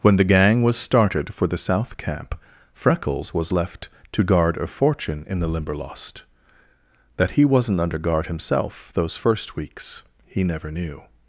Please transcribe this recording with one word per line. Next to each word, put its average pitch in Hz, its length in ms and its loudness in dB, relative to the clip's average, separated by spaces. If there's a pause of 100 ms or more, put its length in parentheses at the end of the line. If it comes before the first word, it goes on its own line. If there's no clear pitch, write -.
When 104 140 6
the 95 80 4
gang 98 400 4
was 117 140 2
started 104 540 2
for - 140 -2
the 87 140 -2
south 95 360 -2
camp, - 380 -8 (400)
Freckles - 640 -2
was 82 180 0
left - 380 -2 (240)
to 104 100 2
guard 87 320 4
a 80 100 -4
fortune 107 600 -2
in 92 140 -4
the 82 60 0
Limberlost. 76 760 -6 (920)
That 92 140 0
he 143 120 4
wasn't 123 380 2
under 82 160 -2
guard 80 300 -2
himself - 680 -4
those 82 240 -2
first - 400 -2
weeks - 460 -10 (220)
he 95 200 -2
never 80 260 -4
knew. 80 320 -8 (240)